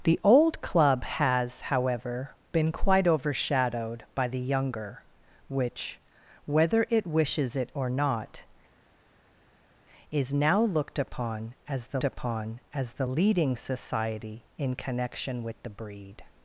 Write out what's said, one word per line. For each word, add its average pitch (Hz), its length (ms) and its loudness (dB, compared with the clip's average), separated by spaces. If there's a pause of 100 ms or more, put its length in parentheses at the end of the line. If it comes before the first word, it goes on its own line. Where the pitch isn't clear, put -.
The 170 200 4
old 294 380 6
club 143 420 2
has, 127 580 0
however, 127 680 -2 (200)
been 160 200 2
quite 190 360 6
overshadowed 127 960 0 (120)
by 131 120 0
the 123 120 -4
younger, 127 640 -2 (440)
which, - 520 -4 (460)
whether 165 440 2
it 226 160 0
wishes 156 500 0
it 131 200 -2
or 131 140 -2
not, 127 540 -2 (1700)
is 139 220 0
now 151 300 4
looked 165 340 0
upon 113 560 -4 (160)
as 131 200 -6
the 131 140 -2
upon 117 560 -4 (160)
as 131 200 -4
the 131 120 -2
leading 156 500 2
society 113 880 -6 (140)
in 131 160 -2
connection 123 680 -4
with 113 180 -8
the 117 80 -10
breed. 101 540 -14 (220)